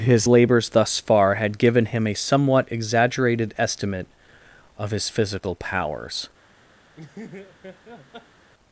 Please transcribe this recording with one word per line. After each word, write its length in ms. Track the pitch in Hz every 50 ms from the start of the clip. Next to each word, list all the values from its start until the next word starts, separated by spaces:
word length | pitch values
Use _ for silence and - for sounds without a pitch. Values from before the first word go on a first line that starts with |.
His 260 | 110 127 123 113 -
labors 440 | 120 123 120 120 120 123 117 107 -
thus 320 | - 113 107 - - - -
far 300 | - 113 104 98 98 101
had 220 | 104 110 107 104
given 280 | - 123 117 117 123 113
him 220 | - - 117 110
a 60 | 107 101
somewhat 540 | - - - 139 139 143 135 131 131 127 -
exaggerated 800 | 117 117 113 107 117 117 120 123 - 131 127 120 117 113 117 104 - -
estimate 480 | 117 110 - - - 101 98 92 98 _ _ _ _ _ _ _ _ - - - _ _ _ -
of 140 | 107 101
his 180 | 107 101 - -
physical 460 | - - 110 98 101 92 - 95 85
powers. 720 | _ - - 98 92 82 76 76 57 60 - - - - - _ _ _ _ _ _ _ _ _ _ _ _ _ 156 160 143 _ 196 220 - 156 196 196 190 _ _ - 190 180 _ _ 220 240 185 135 _ - 226 _ _ _ _ _ _ _ _ _ _